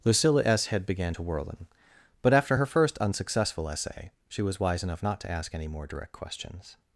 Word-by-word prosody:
Lucilla 140 +6 +6
s 110 -1 +4
head 100 -4 -2
began 90 -3 -3
to 85 - -7
whirling; 85 -3 -6 0.6
but 125 - +6
after 140 -1 +6
her 140 +1 +2
first 155 +2 +3
unsuccessful 100 -5 -1
essay, 75 - -7 0.2
she 105 - -4
was 95 0 -3
wise 90 0 0
enough 85 -1 -6
not 105 -1 -2
to - - -9
ask 85 -1 -6
any 80 -1 -7
more 75 -1 -9
direct - - -11
questions. 90 +2 -12
95 Hz, 200 wpm, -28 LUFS, 85-115 Hz, 0.6 s, Lucilla